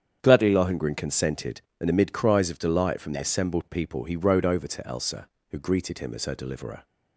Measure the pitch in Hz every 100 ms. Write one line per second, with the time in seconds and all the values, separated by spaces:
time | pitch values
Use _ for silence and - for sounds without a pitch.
0 | _ _ 127 104 107 98 90 90 76 73
1 | 76 - 80 76 - - _ _ 85 90
2 | 98 - 117 101 87 85 85 85 92 65
3 | 78 71 71 - 92 85 - 87 78 69
4 | 73 85 98 95 90 90 73 - - 62
5 | - - - _ _ 73 73 92 - -
6 | 65 57 - 67 65 67 60 53 _ _
7 | _